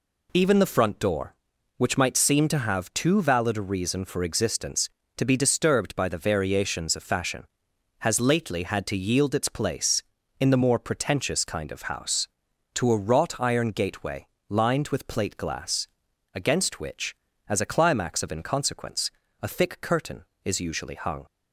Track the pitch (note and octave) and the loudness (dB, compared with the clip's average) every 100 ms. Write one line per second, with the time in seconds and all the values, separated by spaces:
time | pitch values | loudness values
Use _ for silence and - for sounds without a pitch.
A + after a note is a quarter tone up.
0 | _ _ _ F3+ F#3 G3+ F#3+ - A2 F#2+ | _ _ _ 2 6 6 4 4 2 2
1 | G#2 D2+ C2 _ _ _ _ _ B2 - | 0 0 -4 _ _ _ _ _ 0 4
2 | C3 - - C#3+ D3+ D3+ A2+ F#2+ - - | 2 2 2 4 4 0 0 -2 -4 -2
3 | D#3+ G#3 D3 B2 A#2 G#2+ F#2+ F#2+ F2 F#2 | 2 2 4 2 2 -2 -2 -2 -2 -4
4 | F2+ F#2 F2 - A2+ - D2 - - _ | -4 -2 -2 0 0 -2 -4 -4 -6 _
5 | _ - B2 C3 C#3 - E3 C3 F#2 - | _ -4 0 2 2 2 2 2 0 -4
6 | F#2+ E2+ G#2 G#2 F#2+ G2 G2 - E2 - | -4 -2 0 2 2 0 0 -4 -4 -6
7 | - F#2+ E2+ B1+ - _ _ _ _ _ | -2 -2 -2 -10 -14 _ _ _ _ _
8 | A#2 A2 B2 D#3+ - F2 F2 G#2 F#2+ G2 | 0 2 2 2 0 -6 -2 -4 -2 -4
9 | F#2+ B2+ C#3+ C#3 - - G2+ C2+ - - | 2 2 2 0 -4 -2 -4 -2 -2 -2
10 | _ _ _ _ C3+ C3 B2 A#2 - A2 | _ _ _ _ 4 6 4 2 -2 -6
11 | - C#3+ - D#2+ - E2+ D2+ - - - | -2 -2 0 -4 -4 -6 -6 -10 -8 -8
12 | - - - _ _ _ _ - B2 A2 | -4 -4 -4 _ _ _ _ -2 2 2
13 | G2+ B2+ E3+ - B2 A#2+ A#2 G2+ G2 - | 4 2 2 -2 0 0 0 0 -2 -2
14 | D#2 C#2 - _ _ G#2 A2+ C3+ C#3+ C#3 | -8 -8 -12 _ _ 0 2 2 -2 -4
15 | - - G2+ - E2+ C2 - - - _ | -4 -4 -4 -4 -6 -6 -6 -6 -6 _
16 | _ _ _ G2 F#2+ E3 - - C#2+ - | _ _ _ -4 0 0 -2 -6 -10 -8
17 | - - _ _ - G#2 G#2 - E3+ B2+ | -10 -10 _ _ -4 -2 0 2 4 2
18 | E2 - D2+ D#2+ - C#3 - - - - | -2 -6 -6 -8 -4 -2 -2 -6 -8 -6
19 | - _ _ _ G#2+ - F3 - - E3 | -6 _ _ _ -10 -2 -2 -2 -2 -2
20 | - A#1 - _ F#2+ F#2 E2+ - C2+ C#2+ | -2 -14 -16 _ -6 -4 -4 -6 -8 -6
21 | F#2+ C#2+ C2+ _ _ | -6 -6 -10 _ _